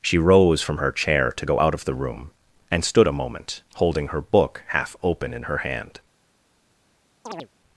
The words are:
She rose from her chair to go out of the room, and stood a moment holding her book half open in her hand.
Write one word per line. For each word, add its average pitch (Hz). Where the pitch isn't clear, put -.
She -
rose 87
from 76
her 69
chair 69
to -
go 69
out 73
of -
the -
room, 64
and -
stood 110
a 71
moment -
holding 85
her 78
book 76
half -
open 69
in 60
her -
hand. -